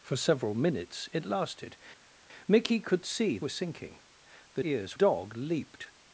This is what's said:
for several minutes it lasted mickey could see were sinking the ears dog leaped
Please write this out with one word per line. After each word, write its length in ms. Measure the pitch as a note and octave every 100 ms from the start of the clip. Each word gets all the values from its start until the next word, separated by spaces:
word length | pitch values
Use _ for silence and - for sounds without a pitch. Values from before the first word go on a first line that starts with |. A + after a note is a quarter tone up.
for 140 | -
several 400 | C#3 - C#3+ A#2
minutes 540 | G#2+ E3 A2+ F2 - -
it 140 | E3 D3+
lasted 500 | G3 D#3+ - A#2 - - - - - - - -
mickey 320 | G#3+ A3+ A3+
could 260 | - F3+
see 340 | - - G#3+ G#2
were 80 | C#3
sinking 520 | - F3 - - - - - - - -
the 80 | -
ears 380 | D#3+ C3 F#2+
dog 440 | - G3 F#2 G2 A2+
leaped 540 | D3 E3 B2+ - - - -